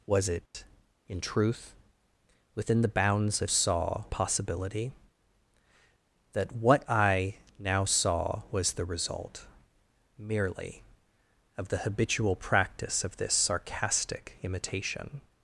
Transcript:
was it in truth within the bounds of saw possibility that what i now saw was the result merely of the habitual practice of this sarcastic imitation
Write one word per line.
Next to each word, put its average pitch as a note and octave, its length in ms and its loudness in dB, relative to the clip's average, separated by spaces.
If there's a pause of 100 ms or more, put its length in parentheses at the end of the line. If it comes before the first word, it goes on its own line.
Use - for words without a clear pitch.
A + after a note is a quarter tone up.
was G2 220 4
it - 360 -6 (440)
in F2+ 140 -6
truth - 540 0 (800)
within A2+ 260 2
the A2+ 60 4
bounds G#2 540 2
of G2 100 -2
saw F2 640 0
possibility G2 800 -2 (1400)
that F#2+ 200 -2
what A#2+ 360 4
i G2 480 4 (220)
now G2 260 0
saw F2 580 0 (100)
was F#2 220 0
the F2 120 -4
result - 600 -8 (720)
merely G2 680 -4 (760)
of G2 100 -6
the F#2 100 0
habitual G#2 580 2
practice - 680 0
of - 140 -8
this - 160 -2
sarcastic - 1080 -2
imitation - 800 -6 (220)